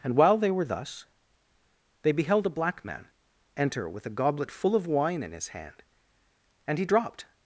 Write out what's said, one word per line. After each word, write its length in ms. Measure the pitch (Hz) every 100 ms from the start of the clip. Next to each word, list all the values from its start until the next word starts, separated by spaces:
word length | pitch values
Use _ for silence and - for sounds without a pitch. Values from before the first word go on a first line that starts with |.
And 140 | 131 123
while 200 | 160 220
they 140 | 208
were 140 | 185
thus, 400 | 147 104 131 - - _ _ _ _ _ _ _ _ _
they 80 | 156
beheld 340 | 151 151 208
a 100 | 190
black 280 | 160 160 -
man 240 | 101 76 - _ _ _ _
enter 340 | - 143 131 85
with 160 | 98
a 100 | 117
goblet 340 | 107 135 143 139
full 260 | - 185
of 120 | 220 175
wine 360 | 143 151 175
in 80 | 90
his 180 | 82 -
hand. 340 | 85 76 - _ _ _ _ _ _ _ _ -
And 100 | 156
he 80 |
dropped 400 | 185 214 226 - - _